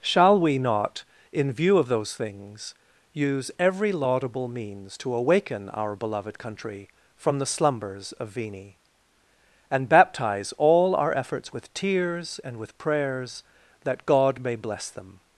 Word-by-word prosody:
Shall 190 +3 +7
we 155 -6 +3
not 115 -5 -1 0.3
in 140 -2 0
view 180 +9 +4
of 155 - +3
those 110 -4 -1
things 105 0 -10 0.4
use 140 -3 -2
every 190 +4 +2
laudable 130 -5 -2
means 100 -5 -11
to 130 - -5
awaken 120 - +1
our 105 0 -5
beloved 105 0 -7
country 105 -3 -11 0.3
from 150 -2 -1
the 135 - -2
slumbers 105 - -1
of - - -10
vini, 100 -4 -10 0.9
and 130 -1 -1
baptize 100 -6 +5
all 170 +5 +6
our - - +1
efforts - - -5
with - - -13
tears 175 -3 -2
and 125 -3 -10
with 110 -1 -13
prayers, 135 -5 -3 0.4
that - - -4
God 135 -1 +4
may 125 -2 -3
bless 105 -3 -7
them. 95 +1 -17
125 Hz, 145 wpm, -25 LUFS, 105-150 Hz, 0.9 s, Shall